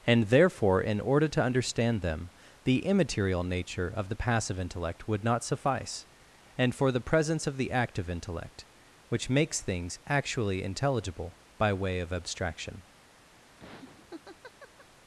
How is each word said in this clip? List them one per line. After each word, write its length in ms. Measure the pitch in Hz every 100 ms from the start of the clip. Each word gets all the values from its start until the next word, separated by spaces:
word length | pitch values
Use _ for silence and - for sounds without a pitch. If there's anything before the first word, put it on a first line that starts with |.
And 240 | - 117 104
therefore 520 | 127 180 - 101 95
in 180 | - 104
order 280 | - 143 156
to 160 | 160
understand 580 | 123 127 - - 117 113
them, 300 | 87 78 87 - - -
the 220 | - 131
immaterial 580 | 170 202 156 - 95 90
nature 480 | 90 90 87 - 87
of 140 | 113 98
the 60 |
passive 440 | 104 - 117 - 92
intellect 480 | 87 92 85 - -
would 160 | 107
not 200 | 117 120
suffice 640 | - 147 143 123 - - - - - - - -
and 180 | 123
for 160 | 120 135
the 100 | 123
presence 460 | - 160 156 160 160
of 100 | 135
the 140 | 123
active 380 | 123 117 - 87
intellect 560 | 87 - 82 - - - - - - -
which 180 | 117 -
makes 300 | 135 156 -
things 400 | - 90 87 - -
actually 560 | 143 - - 104 92
intelligible 720 | 95 92 143 127 101 87 85 - - -
by 160 | 107
way 260 | 95 95 92
of 140 | 85
abstraction. 680 | 90 - - 90 - - 95 - - - - - - - - - - 262 - - 339 392 - - - 539 - - -